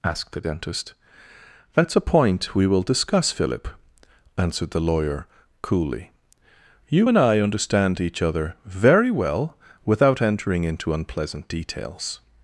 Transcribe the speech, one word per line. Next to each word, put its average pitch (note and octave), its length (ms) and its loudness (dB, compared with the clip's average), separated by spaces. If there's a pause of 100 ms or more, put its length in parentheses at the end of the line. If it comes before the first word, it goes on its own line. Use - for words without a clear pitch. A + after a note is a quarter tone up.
asked - 280 -6
the F2 100 -8
dentist. - 560 -8 (800)
"That's - 220 2
a - 40 6
point A#2 540 2
we F#2+ 120 4
will F#2+ 160 4
discuss, - 500 0
Philip," B1 360 -4 (680)
answered E2+ 340 -2
the E2 100 -2
lawyer D#2 460 -2 (360)
coolly. D2+ 500 -4 (760)
"You G#3+ 220 2
and A#3 120 4
I A2+ 200 4
understand G2+ 600 0
each F2 200 -4
other D#2+ 440 -2
very C3+ 460 4
well A2+ 460 -2 (280)
without B2+ 360 4
entering G2+ 440 0
into E2 280 -4
unpleasant D#2 560 -6
details. - 720 -10 (220)